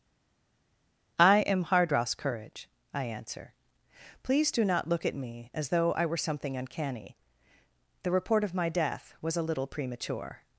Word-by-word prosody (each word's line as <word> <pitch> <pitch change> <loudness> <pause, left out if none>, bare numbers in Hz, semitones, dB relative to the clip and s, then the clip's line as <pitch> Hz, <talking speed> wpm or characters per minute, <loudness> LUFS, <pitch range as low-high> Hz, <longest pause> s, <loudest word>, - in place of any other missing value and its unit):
"I 195 +5 +9
am 190 -3 +1
Hardross 160 -10 +3
Courage," 115 - -6 0.2
I 135 - -2
answer. 115 -2 -8 0.7
"Please 290 +3 +3
do 225 - +2
not 180 -3 +1
look 170 -1 0
at - - 0
me 120 -3 -9
as 150 -4 -3
though 170 -1 +3
I 170 - +1
were 165 +1 -1
something 145 -4 -3
uncanny. 130 -2 -6 0.9
The 180 - -1
report 210 +4 +2
of 190 -3 -2
my 175 -2 +1
death 165 -3 -2
was 165 +1 -2
a 165 - +1
little 160 -5 -2
premature!" 130 -4 -6
160 Hz, 155 wpm, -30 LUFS, 130-180 Hz, 0.9 s, I